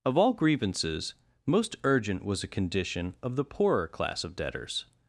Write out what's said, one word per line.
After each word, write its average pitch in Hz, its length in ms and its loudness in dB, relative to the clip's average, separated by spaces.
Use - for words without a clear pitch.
Of 131 140 2
all 233 160 6
grievances, 104 800 0
most 208 380 2
urgent 110 420 2
was 98 180 -2
a 95 40 -8
condition 90 720 -2
of 127 140 -4
the 135 100 0
poorer 139 420 2
class - 380 -4
of 82 100 -8
debtors. 67 520 -6